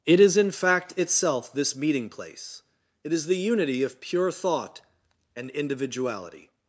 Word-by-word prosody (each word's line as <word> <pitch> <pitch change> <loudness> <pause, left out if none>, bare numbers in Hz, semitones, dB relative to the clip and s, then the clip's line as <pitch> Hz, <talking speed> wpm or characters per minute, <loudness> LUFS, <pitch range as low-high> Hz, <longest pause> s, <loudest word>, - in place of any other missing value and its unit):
It 170 +3 +7
is 200 -2 +8
in 205 -1 +4
fact 180 -1 +1
itself 175 -9 +1
this 145 +1 -1
meeting 135 -5 -1
place; - - -14 0.4
it 150 - -5
is 165 -2 -1
the 185 +1 +2
unity 185 - 0
of 130 -1 -5
pure 180 +1 -1
thought 185 +1 -4 0.5
and 125 +2 -10
individuality. 130 - -6
150 Hz, 155 wpm, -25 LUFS, 130-180 Hz, 0.5 s, is